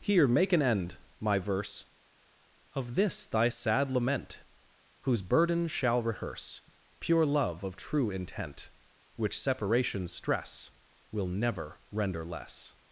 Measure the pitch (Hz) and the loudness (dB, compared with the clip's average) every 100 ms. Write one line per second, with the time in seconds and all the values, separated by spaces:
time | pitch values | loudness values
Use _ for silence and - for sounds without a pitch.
0 | - 202 131 127 190 165 135 104 87 - | 4 4 6 4 4 4 4 2 0 -8
1 | - - 107 101 95 98 104 - - _ | -18 -4 0 2 2 -2 -2 -8 -10 _
2 | _ _ _ _ _ _ _ 139 120 131 | _ _ _ _ _ _ _ -6 -4 0
3 | 202 - - 110 120 - 113 113 139 131 | 0 0 -2 2 2 2 0 0 2 0
4 | 120 131 73 - - - _ _ _ _ | 0 -2 -6 -16 -18 -20 _ _ _ _
5 | - 113 95 131 170 170 170 - 123 120 | 0 0 4 4 4 2 -2 0 0 2
6 | 113 107 80 64 - - - _ _ _ | 0 -4 -6 -6 -6 -8 -12 _ _ _
7 | - 165 151 147 110 85 98 - - 151 | 2 4 4 2 0 -2 -6 -8 -2 0
8 | 113 95 90 - 78 - - - _ _ | 0 -2 -6 -6 -8 -8 -16 -18 _ _
9 | _ - 107 - - 131 101 120 127 101 | _ -2 -2 0 -2 0 2 2 0 -2
10 | 90 - - 110 - - - - _ _ | -4 -4 -2 -2 -4 -10 -12 -18 _ _
11 | _ 107 92 92 120 95 78 - _ 101 | _ -4 -2 0 0 -2 -8 -12 _ -2
12 | 98 85 82 82 - - - - _ | -2 -2 -6 -8 -8 -10 -10 -18 _